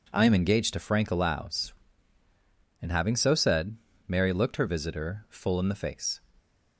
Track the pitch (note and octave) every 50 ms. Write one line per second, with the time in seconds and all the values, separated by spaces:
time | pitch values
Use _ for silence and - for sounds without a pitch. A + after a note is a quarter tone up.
0 | _ - - - A2 A#2 G#2+ F#2 F2+ E2+ G#2 A#2 G#2+ - - - - - G#2+ G#2+
1 | G#2+ - F2+ F2 F2+ E2+ D#2 C#2 C#2 D2 - - - - - _ _ _ _ _
2 | _ _ _ _ _ _ _ _ _ _ _ _ _ _ _ _ - F2 E2+ E2+
3 | E2+ G#2 A#2+ A#2+ - C3+ D3+ D3+ - B2+ F2 D#2+ E2 G#2 A2+ - _ _ _ _
4 | _ - F2+ F#2 F#2+ F#2+ F2+ F2+ A2+ C3 - - C3 F2+ F2 D#2+ D2 E2 D#2 D#2+
5 | D#2 E2 G2 G#2+ - _ - - - G2 F#2 F2+ F#2 G2 G2+ - - D2+ D2+ -
6 | - - - - _ _ _ _ _ _ _ _ _ _ _